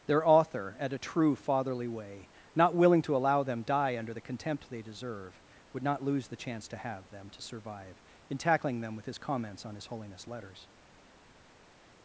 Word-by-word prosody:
Their 150 Hz, +3 st, +3 dB
author, 155 Hz, -, +5 dB
at 140 Hz, -1 st, -3 dB
a 135 Hz, -, -5 dB
true 155 Hz, -1 st, +2 dB
fatherly 130 Hz, -3 st, -1 dB
way, 100 Hz, -5 st, -11 dB, 0.3 s
not 170 Hz, +1 st, +6 dB
willing 175 Hz, -1 st, +7 dB
to 150 Hz, -, 0 dB
allow 140 Hz, +2 st, +4 dB
them 125 Hz, -4 st, -4 dB
die 140 Hz, 0 st, +1 dB
under 115 Hz, 0 st, -7 dB
the 115 Hz, 0 st, -10 dB
contempt 140 Hz, +4 st, -6 dB
they 120 Hz, -3 st, -9 dB
deserve, 105 Hz, -5 st, -12 dB, 0.3 s
would 130 Hz, -, -8 dB
not 145 Hz, -1 st, -1 dB
lose 140 Hz, -3 st, -1 dB
the 120 Hz, -, -11 dB
chance 115 Hz, -4 st, -9 dB
to 115 Hz, -, -10 dB
have 110 Hz, -6 st, -10 dB
them 100 Hz, -1 st, -16 dB
to -, -, -18 dB
survive 105 Hz, -5 st, -12 dB, 0.3 s
in 140 Hz, -, -4 dB
tackling 150 Hz, -6 st, +1 dB
them 110 Hz, -1 st, -8 dB
with 110 Hz, -, -13 dB
his 130 Hz, -, -9 dB
comments 115 Hz, -8 st, -6 dB
on 110 Hz, -2 st, -11 dB
His 100 Hz, -, -13 dB
Holiness' 105 Hz, -6 st, -13 dB
letters. 110 Hz, -6 st, -14 dB
120 Hz, 190 wpm, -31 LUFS, 110-140 Hz, 0.3 s, willing